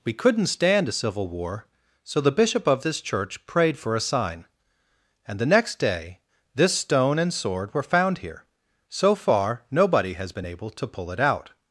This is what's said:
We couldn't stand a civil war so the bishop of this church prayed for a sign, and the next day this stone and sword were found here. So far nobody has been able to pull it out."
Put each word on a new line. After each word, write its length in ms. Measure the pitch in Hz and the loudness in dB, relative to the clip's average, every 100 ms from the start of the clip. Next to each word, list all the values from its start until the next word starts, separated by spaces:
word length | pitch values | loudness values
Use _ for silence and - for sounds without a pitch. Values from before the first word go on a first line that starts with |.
We 100 | - | -6
couldn't 340 | 110 247 220 196 | 2 2 2 -2
stand 420 | - 175 202 143 | 0 2 2 0
a 20 | |
civil 360 | - 117 101 92 | -2 -4 -4 -6
war 400 | 87 87 104 _ _ _ _ | -6 -6 -8 _ _ _ _
so 160 | - 151 | -6 0
the 120 | 143 | 2
bishop 360 | 139 226 240 160 | 4 2 2 0
of 160 | 131 | 0
this 180 | 160 151 | -2 -6
church 440 | - 101 98 - | -4 -4 -4 -8
prayed 320 | - 170 165 143 | -4 2 2 0
for 180 | - | -4
a 60 | 113 | -2
sign, 440 | - 135 95 82 - _ _ _ _ _ _ _ - | 0 -2 -2 -8 -16 _ _ _ _ _ _ _ -12
and 120 | 101 | -4
the 60 | |
next 320 | 120 208 226 - | 2 2 2 -2
day 420 | 117 87 82 90 _ _ _ | -2 -2 -8 -18 _ _ _
this 220 | 127 185 - | 0 2 2
stone 420 | - 143 131 151 | 0 2 4 2
and 140 | 175 | -2
sword 400 | - 107 92 101 | -2 -4 -4 -4
were 100 | 147 | -6
found 340 | 139 175 190 185 | 2 2 2 -2
here. 260 | 85 78 _ _ _ _ _ | -8 -14 _ _ _ _ _
So 260 | - 196 | 0 2
far 480 | 202 - 107 101 120 _ | 2 2 2 2 -4 _
nobody 440 | 139 196 143 92 | 2 4 4 0
has 180 | 90 95 | -4 -8
been 180 | 101 | -8
able 240 | 90 87 107 | -10 -10 -12
to 180 | - 113 | -8 -10
pull 240 | - 87 | -8 -8
it 80 | 92 | 0
out." 320 | 139 90 - _ _ | 0 0 -8 _ _